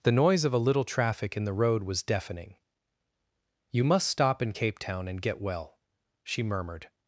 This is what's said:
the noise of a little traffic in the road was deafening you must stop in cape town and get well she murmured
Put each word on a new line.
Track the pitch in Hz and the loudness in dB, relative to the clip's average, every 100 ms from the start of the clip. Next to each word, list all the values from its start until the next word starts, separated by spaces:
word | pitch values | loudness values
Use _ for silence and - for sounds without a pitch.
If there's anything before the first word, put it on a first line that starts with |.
the | 123 | 4
noise | 120 160 185 | 6 6 4
of | 151 | 2
a | 123 | 2
little | 120 139 | 2 2
traffic | 127 - 117 107 101 - | 0 0 0 0 -4 -2
in | |
the | 104 | -2
road | 98 117 113 | 2 2 2
was | 98 92 | -2 -6
deafening | - 101 - 87 85 95 _ _ _ _ _ _ _ _ _ _ _ | -2 -2 -2 -12 -12 -20 _ _ _ _ _ _ _ _ _ _ _
you | 120 | 0
must | 135 185 - | 4 2 2
stop | - 135 131 | 2 2 2
in | 117 | -4
cape | 101 113 - | -2 -4 -2
town | - 92 92 | -8 -6 -6
and | 92 | -4
get | 107 - | -4 -4
well | 98 87 78 _ _ _ _ _ | -6 -6 -8 _ _ _ _ _
she | - - | -8 -4
murmured | 110 98 87 87 - _ | -2 -4 -6 -10 -16 _